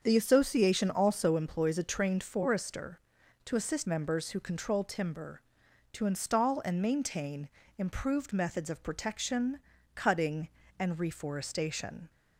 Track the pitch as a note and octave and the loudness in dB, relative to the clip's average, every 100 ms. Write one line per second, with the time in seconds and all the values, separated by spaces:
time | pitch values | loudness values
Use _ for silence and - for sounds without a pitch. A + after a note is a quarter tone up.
0 | - A3+ - C4 C4+ B3+ F#3+ F#3 F#3+ - | 6 4 8 6 6 4 4 4 2 4
1 | G3+ G3+ F3 D#3+ D#3 - D#3+ D#3+ E3 - | 2 4 2 2 0 0 0 0 -2 -2
2 | G3 F#3 - G#3+ F#3 G#3 - - - F3 | 0 0 -2 -2 0 0 -2 -10 -12 -16
3 | _ _ _ _ - A#3 - D4+ - D#3+ | _ _ _ _ -4 -2 -2 -4 -2 -2
4 | D3+ D#3+ - F#3+ - E3+ - G3+ G3 - | 0 -2 -2 -6 -6 -6 -2 -2 -2 -4
5 | F3+ D#3 D3+ D3 _ _ _ _ _ - | -4 -6 -12 -16 _ _ _ _ _ -2
6 | G#3 F#3+ - A3 B3 C4+ - F3 G#3 C#4+ | -2 0 2 4 4 0 -2 0 2 0
7 | B3+ E3 C#3+ C#3+ C#3+ - - - F#3 - | 0 -4 -4 -6 -10 -16 -20 -6 -4 -2
8 | C4+ C#4+ C#4 G3 E3+ - D#3+ D#3 - D#3 | 0 0 0 -2 0 -2 -6 -6 -6 -4
9 | A3 - - A#3+ B3 C#4 _ _ _ - | -6 -4 -4 0 -2 -4 _ _ _ 0
10 | A3+ E3+ D#3 D#3 E3 _ - - F#3 D#3+ | 2 2 0 -2 -8 _ -20 -4 -2 0
11 | E3+ - D3 C#3+ - - D#3 - - - | -4 -4 -6 -6 -4 -4 -2 -4 -8 -10
12 | E3 _ _ | -16 _ _